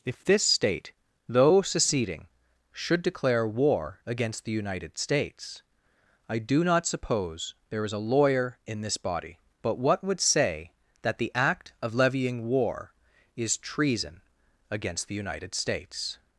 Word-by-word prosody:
If 125 -1 -7
this 200 +2 +5
State, - - +3 0.4
though 130 +11 +7
seceding, 135 - +1 0.4
should 170 +1 0
declare 130 - +1
war 110 -4 0
against 115 -2 -4
the 110 - -6
United 95 -7 -6
States, - - -2 0.7
I 110 - -3
do 135 +9 +2
not 170 -1 +3
suppose 85 - -3
there 110 -1 -4
is 105 - -4
a 105 - -4
lawyer 125 +2 +2
in 110 -1 -8
this 105 -2 -1
body - - -6 0.2
but - - -1
what 170 +9 +2
would 195 -2 -2
say 80 +3 +3 0.3
that - - -1
the - - -3
act - - +1
of 115 -1 -4
levying 130 -2 +1
war 130 +1 -1 0.4
is 110 -2 0
treason 115 - -2 0.5
against 100 -5 -4
the 100 - -7
United 105 -1 -8
States. - - -4
115 Hz, 145 wpm, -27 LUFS, 105-140 Hz, 0.7 s, though